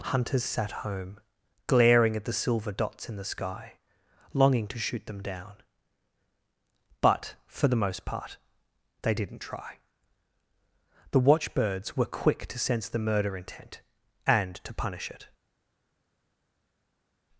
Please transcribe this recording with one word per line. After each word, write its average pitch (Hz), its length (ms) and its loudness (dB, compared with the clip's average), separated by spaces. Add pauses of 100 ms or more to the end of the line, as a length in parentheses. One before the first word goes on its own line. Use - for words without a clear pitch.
Hunters 127 380 0
sat - 280 -4
home, 98 480 -8 (480)
glaring 117 480 6
at 104 100 -4
the 117 80 -2
silver 110 380 0
dots - 360 -4
in 110 80 -8
the 98 100 -8
sky, 92 480 -8 (600)
longing 135 340 4
to 117 120 -8
shoot - 260 -6
them 101 160 -8
down. 92 320 -8 (1500)
But - 340 2 (120)
for - 200 0
the 123 80 2
most 101 300 -2
part, - 320 -6 (680)
they 113 100 2
didn't 107 260 -4
try. - 380 -10 (1300)
The 135 80 6
watchbirds 123 800 2
were 123 80 2
quick - 420 0
to - 120 -8
sense 117 280 -2
the 117 120 -4
murder 104 360 0
intent - 460 -14 (440)
and 98 380 2
to - 100 -10
punish - 380 -4
it. - 160 -16 (2250)